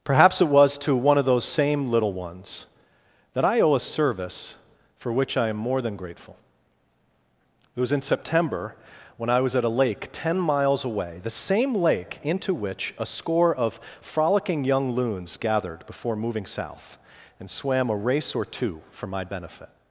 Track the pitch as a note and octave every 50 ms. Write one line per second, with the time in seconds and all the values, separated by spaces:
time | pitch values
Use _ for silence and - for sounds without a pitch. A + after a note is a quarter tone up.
0 | _ - C#3 C3+ E3 F#3 - - F3+ D3+ C#3+ C#3+ C#3+ C3+ - - - D#3 C#3 B2
1 | B2 C#3+ D3 C#3+ C3 C3 B2+ B2 - - - - C#3+ D3 D3 D3 C#3 B2 A#2 A#2
2 | G#2+ G#2 F#2+ F#2 F2+ E2+ F2 F#2 F#2 - - - - _ _ _ _ _ _ _
3 | _ _ _ _ _ _ _ B2+ C#3 F#3 A3+ B3 F#3+ D#3 C#3+ B2+ - - - -
4 | D#3 C3+ A2 F#2 F2+ F2+ - - - - - - _ _ _ _ _ _ _ _
5 | - B2+ A#2 B2+ C3+ - - C3+ A#2 A2 G#2+ G#2 A2 B2 C3 C3 A#2+ A2+ G#2 F#2
6 | F#2 F2 E2+ - - - F2+ _ _ _ _ _ _ _ _ _ _ _ _ _
7 | _ _ _ _ _ _ _ _ _ _ _ _ _ _ _ B2 B2+ A2+ C#3+ C#3+
8 | C3 - C#3 - - - E3 E3 F3 C#3+ G2+ F2 F#2+ A#2 - - - - - -
9 | - - _ - A#2 A#2 B2 B2+ C3 B2+ B2 C3 A#2 A#2 A#2 B2 C3+ B2 G2+ -
10 | - - - - - D#3+ E3+ F#3+ F3+ D#3+ D3 C#3+ C#3 C#3 C#3 C3+ - B2 A2+ G2+
11 | F2+ F2 E2+ F2+ F2+ A2+ - - - - F#3+ G#3+ C4 C#4 B3 G3+ E3+ E3 B2 F#2
12 | F#2 - - - - C#3+ F3 F#3+ - - F3+ B2 G#2 G2 G2 - - - - -
13 | A2+ - - - - - E3 E3 F3 E3+ D#3 C3 A#2+ A2+ - - - - - -
14 | - - - D#3 D#3 E3 G3 G3+ G3 - F3 D3+ C3+ C3 C3+ C3+ C#3 B2+ A#2+ B2
15 | B2+ A#2 G#2 F#2 F2+ E2+ - - - A2 A2 G#2+ F#2+ F2+ E2 E2 - - - -
16 | - A#2+ A2+ G#2+ A2 A#2 A2 A2 G2 - - - F2+ D2 - - - - - _
17 | _ - - - - - _ _ G2 F#2+ - - - C#3 C3 C3 B2+ A#2+ A2 G2+
18 | G#2 A#2+ C3 D3+ D3 - - B2 G#2 - - - B2+ G#2+ E2 D#2 - - - -
19 | - G2 G2 F#2+ F#2 F2+ G2 F#2 F2 - - - - _ _ _ _ _